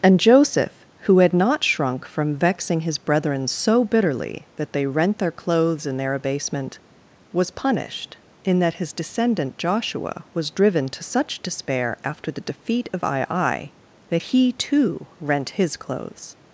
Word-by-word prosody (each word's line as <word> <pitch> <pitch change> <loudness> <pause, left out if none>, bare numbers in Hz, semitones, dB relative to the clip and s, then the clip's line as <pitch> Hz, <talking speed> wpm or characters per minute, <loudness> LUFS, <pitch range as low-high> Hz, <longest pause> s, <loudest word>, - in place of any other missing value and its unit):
And 185 -1 +8
Joseph, 260 - +5 0.2
who 190 -2 +6
had 180 0 +6
not 255 - +3
shrunk 130 - +1
from 150 -1 -2
vexing 175 +2 +1
his 160 -2 -2
brethren 150 -3 0
so 230 - +3
bitterly 205 - 0
that 150 - -6
they 140 -1 0
rent 160 +9 +1
their 180 -4 0
clothes 165 -2 0
in 135 -2 -3
their 135 0 -2
abasement, 140 0 -4 0.5
was 180 0 0
punished, 270 0 -3 0.3
in 185 -1 +3
that 170 -2 +2
his 165 -3 -6
descendant 175 - -2
Joshua 180 -2 -3
was 165 -3 -2
driven 170 -5 +3
to 145 +5 -10
such 255 - -2
despair 130 - -3
after 155 +2 -6
the - - -10
defeat 240 +1 -4
of 185 - -5
Ai 135 -1 -1 0.3
that 170 0 -1
he, 255 -1 +3
too, 275 - 0
rent 145 -4 -1
his 185 -7 -1
clothes. - - -10
170 Hz, 155 wpm, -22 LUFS, 145-200 Hz, 0.5 s, And